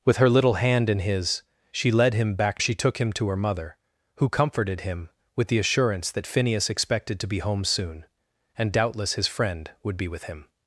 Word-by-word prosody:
With 125 - +4
her 130 +1 +7
little 125 -1 +5
hand 120 +1 +3
in 105 -2 +2
his, 95 -3 -1 0.3
she 125 - +1
led 120 0 +5
him 110 -2 +1
back 105 +1 -1
she 120 - +2
took 130 +2 0
him 115 -2 0
to 110 - -2
her 95 - -1
mother, 95 -4 -4 0.4
who 140 - +1
comforted 110 -10 0
him 85 -4 -7 0.3
with 120 - -1
the 115 -2 +3
assurance 105 - +2
that - - -6
Phineas 115 -7 +1
expected - - -1
to - - -4
be - - -3
home 100 +1 -3
soon, 85 -4 -1 0.5
and 110 -3 -1
doubtless 110 -4 0
his 100 -2 +2
friend 90 -9 -4
would 100 -4 -5
be 95 - -4
with 85 -1 -10
him. 75 -3 -12
105 Hz, 210 wpm, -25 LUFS, 95-120 Hz, 0.5 s, her